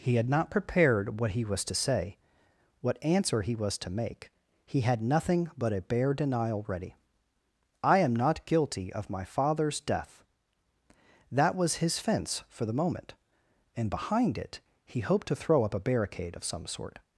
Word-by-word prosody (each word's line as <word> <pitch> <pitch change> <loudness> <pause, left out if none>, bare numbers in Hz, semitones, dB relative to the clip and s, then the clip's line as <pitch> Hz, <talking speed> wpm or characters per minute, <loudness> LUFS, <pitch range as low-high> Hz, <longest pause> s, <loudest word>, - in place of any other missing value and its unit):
He 125 -2 +2
had 120 +2 +2
not 160 +3 +3
prepared 155 - +3
what 115 -3 0
he 120 +4 -2
was 100 -2 -1
to - - -5
say, - - 0 0.6
what 125 - -1
answer 165 - +3
he 120 - -2
was 105 -3 -2
to 95 - -8
make, 110 +3 -6 0.3
he 140 - 0
had 125 -1 +2
nothing 160 +7 +1
but 115 -3 -1
a 95 -3 -3
bare 125 +7 +1
denial 115 -7 -1
ready. 95 -3 -7 0.9
'I 180 - +8
am 145 -11 +3
not 150 +7 +1
guilty 135 - +1
of 105 -2 -7
my 95 -1 -5
father's 150 - 0
death.' - - -4 1.1
That 140 +8 +4
was 170 -3 +1
his 165 -1 +2
fence - - -1
for - - -6
the - - -2
moment - - -2 0.6
and 110 -4 -2
behind 230 +4 +1
it - - -10 0.2
he - - -5
hoped 200 +4 +1
to 150 - -1
throw 155 -5 +4
up 105 - -3
a 100 - -2
barricade 95 -7 -2
of - - -12
some - - -5
sort. - - -8
125 Hz, 180 wpm, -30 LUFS, 105-155 Hz, 1.1 s, I